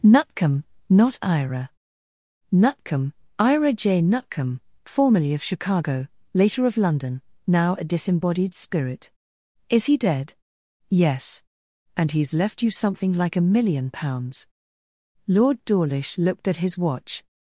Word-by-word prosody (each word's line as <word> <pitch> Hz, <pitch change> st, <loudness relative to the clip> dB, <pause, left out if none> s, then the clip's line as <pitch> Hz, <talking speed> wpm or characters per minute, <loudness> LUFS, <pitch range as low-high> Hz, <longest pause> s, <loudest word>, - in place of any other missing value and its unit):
'Nutcombe.' 200 Hz, -, +5 dB, 0.3 s
'Not 225 Hz, +7 st, +6 dB
Ira 135 Hz, -7 st, -2 dB, 0.8 s
Nutcombe?' 175 Hz, -, +1 dB, 0.3 s
'Ira 285 Hz, +6 st, +4 dB
J. 205 Hz, -5 st, +1 dB
Nutcombe, 165 Hz, -, -1 dB, 0.2 s
formerly 215 Hz, -, +2 dB
of 150 Hz, -, -4 dB
Chicago, 170 Hz, -8 st, -2 dB, 0.3 s
later 210 Hz, +7 st, +3 dB
of 245 Hz, -3 st, 0 dB
London, 140 Hz, -, -1 dB, 0.2 s
now 175 Hz, 0 st, +2 dB
a 185 Hz, -, -8 dB
disembodied 175 Hz, +2 st, 0 dB
spirit.' 135 Hz, -8 st, -3 dB, 0.6 s
'Is 230 Hz, -2 st, +3 dB
he 290 Hz, +3 st, +4 dB
dead?' 160 Hz, -, -2 dB, 0.5 s
'Yes. 160 Hz, -8 st, +1 dB, 0.5 s
And 165 Hz, -4 st, +1 dB
he's 150 Hz, -2 st, 0 dB
left 195 Hz, +9 st, -1 dB
you 230 Hz, -, +3 dB
something 195 Hz, -3 st, 0 dB
like 175 Hz, 0 st, -1 dB
a -, -, +3 dB
million 175 Hz, -, +2 dB
pounds.' 130 Hz, -3 st, -6 dB, 0.8 s
Lord 240 Hz, +6 st, +3 dB
Dawlish 155 Hz, -7 st, 0 dB
looked 185 Hz, +3 st, -1 dB
at 185 Hz, -, +1 dB
his 185 Hz, +1 st, -2 dB
watch. 165 Hz, -8 st, -4 dB
180 Hz, 125 wpm, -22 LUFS, 145-210 Hz, 0.8 s, Not